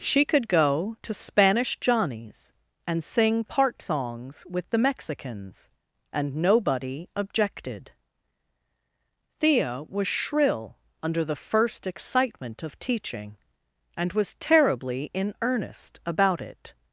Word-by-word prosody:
She 285 +1 +5
could 285 -6 +2
go 165 +4 +2
to 220 - -5
Spanish 205 +4 +4
Johnny's 140 - -1 0.3
and 165 -1 -1
sing 225 +5 +2
part 270 +3 0
songs 130 -4 -5
with 180 0 -5
the 230 - +1
Mexicans, 140 - -3 0.4
and 145 -1 -3
nobody 160 - +1
objected. 205 +1 -3 1.5
Thea 245 - +3
was 200 0 -2
shrill 280 - +1 0.3
under 165 0 -1
the 155 -1 -3
first 220 +9 0
excitement 185 - -2
of 155 -3 -9
teaching, 105 - -4 0.6
and 175 +1 -2
was 210 -2 +1
terribly 150 - +3
in 195 +2 -3
earnest 245 -2 -3
about 180 +1 +2
it. - - -13
185 Hz, 115 wpm, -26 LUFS, 145-230 Hz, 1.5 s, She